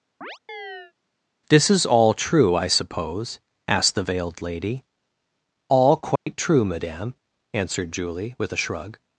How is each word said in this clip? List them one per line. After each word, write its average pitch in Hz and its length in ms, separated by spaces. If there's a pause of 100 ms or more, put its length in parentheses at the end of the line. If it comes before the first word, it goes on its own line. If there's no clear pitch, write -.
(1500)
"This 151 180
is 196 160
all 117 300
true, 107 400
I 87 140
suppose?" 87 680 (300)
asked - 280
the 101 60
veiled 90 420
lady. 95 420 (840)
"All 131 280
quite - 400
true, 139 280
madame," 85 500 (380)
answered 92 380
Julie, 90 460
with - 160
a - 80
shrug. 92 380 (200)